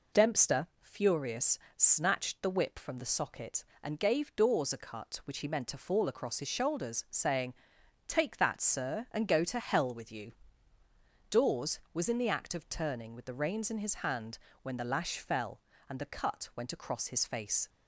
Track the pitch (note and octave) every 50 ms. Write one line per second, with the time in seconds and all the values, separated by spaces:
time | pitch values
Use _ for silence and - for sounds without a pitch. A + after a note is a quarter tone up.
0 | _ _ _ G#3 G#3+ A#3 A3 - - - C3+ B2+ E3 _ _ _ _ - - -
1 | G3+ G3+ F3 D#3 C#3 B2 A2+ A#2+ C#3 - - - - - _ - - - - -
2 | D#3 F3 - - - - - _ - F#3+ F#3 F#3+ D#3 - _ - - - B2+ B2
3 | - - - - D3+ - - - A#2 A2+ - - - _ - - - D3 D3+ D3
4 | - G3+ A#3+ D4 D4 - _ - G#3+ B3 A#3+ E3+ C#3+ - - - - - - A2+
5 | - _ - - - - C#3 - - C#3+ D#3 C#3+ B2 - - C3 - - F3+ G#3+
6 | G#3+ C#3 - - - A#2+ - - C#3+ - - - B3+ D4 D#4 B3+ C#3+ A#2 A#2+ C3+
7 | - _ - - - D#3 C#3 C3 B2+ B2+ - _ _ _ _ _ - - _ _
8 | _ - - E4 E4 A#3+ - - - B2 - - - - - C3+ B2+ C3 D3+ G#3
9 | B3 - - G#3+ A3+ F3+ E3+ D#3 F3 - - A#3+ - - - E3+ C#3 B2+ A#2+ A#2
10 | A2 - A2 - G#2 A2+ - _ - - _ _ _ _ - _ - _ _ _
11 | _ _ _ _ _ _ - A3+ C#4+ A#3+ D3 A#2+ C3+ D#3+ - - - _ _ E3
12 | E3+ A#3 A#3 A#3+ B3 A3 E3+ - - - - E3 - _ - - E3 D3+ C3+ A#2
13 | A2+ A2+ A#2 A#2+ - - B2 B2+ D3 D#3+ G3+ A3 G#3+ - A3+ G#3+ G3+ G#3 - -
14 | - E3 C3+ A#2 A2 A2+ A2+ - - - - _ _ C3 B2+ A#2+ A#2+ A#2+ C3 D#3
15 | F3 - - - - - D#3+ C3 A#2+ G2 - - _ _ _ - - - C#3+ B2+
16 | C#3 - - - - G#3+ - _ - - _ - A#2+ A#2+ - - - - B2+ -
17 | - - - - - - - A#2 G#2+ G2+ - - - - _ _ _